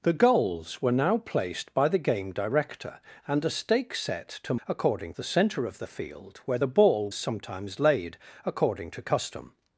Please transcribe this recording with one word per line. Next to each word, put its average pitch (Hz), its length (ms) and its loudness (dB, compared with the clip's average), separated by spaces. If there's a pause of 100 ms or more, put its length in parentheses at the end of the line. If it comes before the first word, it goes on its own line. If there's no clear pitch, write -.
The 170 100 4
goals 131 680 2
were 123 100 4
now 151 280 4
placed - 560 -4
by 139 120 4
the 180 120 2
game 104 320 0
director, 107 680 -4 (280)
and 147 180 0
a 156 60 0
stake 254 420 0
set - 360 -6 (120)
to - 140 -2 (100)
according 101 480 -2
the 92 100 -10
centre 190 420 0
of - 140 -8
the - 80 -8
field 76 580 -12
where 123 140 0
the 135 100 2
ball 127 460 4
sometimes 101 680 -6
laid, 120 380 2 (260)
according 101 480 -2
to - 100 -12
custom. - 520 -4 (240)